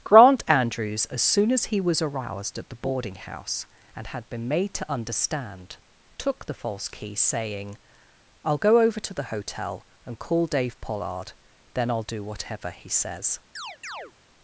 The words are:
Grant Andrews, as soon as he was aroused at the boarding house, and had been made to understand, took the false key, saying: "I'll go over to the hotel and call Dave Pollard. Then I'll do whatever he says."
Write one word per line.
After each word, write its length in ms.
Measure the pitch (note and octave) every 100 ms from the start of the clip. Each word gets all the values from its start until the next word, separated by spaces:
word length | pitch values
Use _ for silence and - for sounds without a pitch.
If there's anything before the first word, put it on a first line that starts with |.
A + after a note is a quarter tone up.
Grant 400 | - A3 B3 C4+ -
Andrews, 580 | C#3+ A#2+ - G#2+ G#2+
as 160 | - B2
soon 300 | - - G#3+
as 140 | B3+
he 140 | - G3+
was 220 | F3 D#3+
aroused 560 | D#3 C#3 A#2 G2 G2+ -
at 120 | -
the 60 |
boarding 400 | A2+ C3+ C3 A2
house, 500 | F#2+ - E2+ - - - - -
and 120 | - A2+
had 220 | B2+ -
been 180 | A#2 A#2
made 260 | D#3 G3
to 180 | - -
understand, 840 | C3 A2 - - D3+ A2+ F#2+ F2+ - _ _ _ -
took 280 | C4+ C4
the 100 | -
false 340 | D#3 A2+ G2+ -
key, 240 | - G#2
saying: 640 | G2 - B2 A2 G2+ G2+ G2+ _ - _ _ _ _
"I'll 140 | D#3+ D3+
go 240 | G#3 A#3
over 180 | A3+ -
to 140 | -
the 160 | F3+ B2
hotel 560 | G#2+ - - F#2+ F#2+ - _
and 120 | - A#2
call 300 | - E3+ E3
Dave 340 | C#3+ B2+ -
Pollard. 520 | - G#2+ F#2 F#2 F2+ - _ _ _
Then 160 | - A#2+
I'll 120 | A#2
do 200 | A2 A2
whatever 480 | G2+ G#2+ - G#2+ F2+
he 180 | - -
says." 500 | - - F2+ - - _ - A5 E5 - - F#3 _ _ _